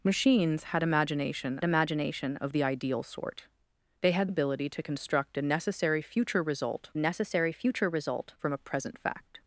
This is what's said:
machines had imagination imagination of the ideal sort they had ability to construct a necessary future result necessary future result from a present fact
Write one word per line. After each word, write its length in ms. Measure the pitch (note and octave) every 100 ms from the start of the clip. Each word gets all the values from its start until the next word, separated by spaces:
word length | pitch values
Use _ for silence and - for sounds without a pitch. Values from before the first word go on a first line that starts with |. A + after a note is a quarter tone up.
machines 600 | F#3+ F#3+ C4+ B3 E3 D#3
had 180 | - E3+
imagination 760 | E3 D3+ D3+ D3 C#3+ D3 C3 C3+
imagination 760 | F3 D#3+ D#3+ D3+ D3 - C3+ C#3+
of 160 | C#3+
the 100 | D3+
ideal 400 | C3+ C3+ C3+ A#2+
sort 440 | - - - - - _ _ _ _ _
they 120 | F3+
had 160 | F3+ G3
ability 420 | F3 C#3 C3+ D3
to 120 | -
construct 560 | - C#3 - C#3+ C3+ -
a 40 |
necessary 580 | C#3+ D3+ G#3 - E3 D#3
future 400 | - A3+ A#3+ F#3+
result 480 | D#3 C#3+ B2 A#2 - D3+
necessary 540 | D3+ F3+ G#3 F3+ E3
future 380 | E3 B3+ - F#3+
result 460 | E3 C#3+ B2 - -
from 160 | D3+
a 40 | C#3+
present 400 | - C#3 C3+ -
fact 380 | - - _ -